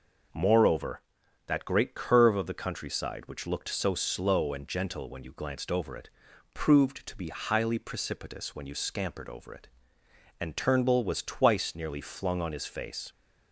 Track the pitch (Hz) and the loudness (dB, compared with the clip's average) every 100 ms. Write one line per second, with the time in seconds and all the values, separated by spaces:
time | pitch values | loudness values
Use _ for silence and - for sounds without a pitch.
0 | _ _ _ - 92 113 104 78 67 64 | _ _ _ 0 4 6 6 4 -2 -8
1 | _ _ _ _ - 78 - 95 131 - | _ _ _ _ -6 -6 0 0 0 -4
2 | - 123 117 101 85 90 92 87 76 - | 4 6 8 4 -4 -4 -4 -6 -8 -6
3 | 65 53 - 67 87 90 - - 98 90 | -6 -8 -10 -8 -4 -4 -4 -2 -2 0
4 | - - 95 95 73 69 71 90 95 80 | -4 -2 2 2 2 -4 -4 -4 -4 -6
5 | 64 65 64 - 76 69 - 92 78 60 | -8 -10 -12 -8 -8 -6 -2 -2 -2 -10
6 | - _ - - _ - - 147 135 - | -12 _ -20 -20 _ -2 6 6 6 0
7 | - - 85 - - 110 113 117 - - | -14 -10 -8 -8 -2 0 2 -2 -4 -8
8 | - 101 - - - 76 69 69 - - | -6 -8 -8 -10 -10 -10 -10 -6 -6 -4
9 | 92 76 62 60 55 55 - _ _ _ | -4 -6 -12 -12 -14 -16 -18 _ _ _
10 | _ _ _ _ 85 - - 131 127 123 | _ _ _ _ -6 -2 2 4 4 2
11 | 101 82 - - 127 104 - 82 80 73 | 2 -4 -6 4 4 6 -2 -6 -6 -6
12 | - - 95 90 82 73 - 69 58 - | -8 -4 0 0 -2 -4 -8 -8 -8 -10
13 | - _ _ _ _ | -14 _ _ _ _